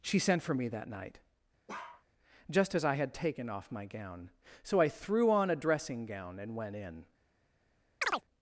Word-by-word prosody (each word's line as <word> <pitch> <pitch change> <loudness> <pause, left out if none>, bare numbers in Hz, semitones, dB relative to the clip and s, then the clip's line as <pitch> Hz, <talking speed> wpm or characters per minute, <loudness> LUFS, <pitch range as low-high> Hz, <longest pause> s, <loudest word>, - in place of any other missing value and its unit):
She 200 - +2
sent 180 -2 +4
for 165 -1 -2
me 125 -3 -1
that 110 -2 -8
night, - - -11 1.3
just 195 +2 +3
as 165 - +2
I 140 -2 +4
had 140 -1 -2
taken 135 -8 -3
off 100 -1 -9
my 100 - -8
gown; 90 -4 -12 0.3
so 195 - +2
I 155 -2 +7
threw 220 +9 +2
on 200 -4 +5
a 165 - +3
dressing 150 -6 0
gown 95 -4 -10
and 110 +3 -9
went 105 -2 -7
in. 85 -6 -12
135 Hz, 170 wpm, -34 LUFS, 100-170 Hz, 1.3 s, I